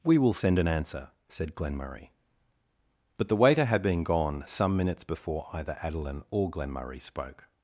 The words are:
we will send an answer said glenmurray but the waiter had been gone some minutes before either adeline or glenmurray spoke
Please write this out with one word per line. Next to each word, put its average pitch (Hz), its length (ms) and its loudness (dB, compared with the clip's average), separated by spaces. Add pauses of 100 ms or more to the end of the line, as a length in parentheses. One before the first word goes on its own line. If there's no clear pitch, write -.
we 165 140 6
will 127 160 6
send 92 240 4
an 85 100 4
answer 78 440 -2 (180)
said 78 240 -8
glenmurray 69 560 -8 (1080)
but 104 100 0
the 107 80 2
waiter 139 300 6
had 110 180 2
been 90 200 2
gone 78 440 0
some 98 280 0
minutes 92 280 0
before 80 500 -6
either 78 280 -6
adeline 76 480 -6
or 98 200 0
glenmurray 67 520 -8
spoke - 480 -12 (140)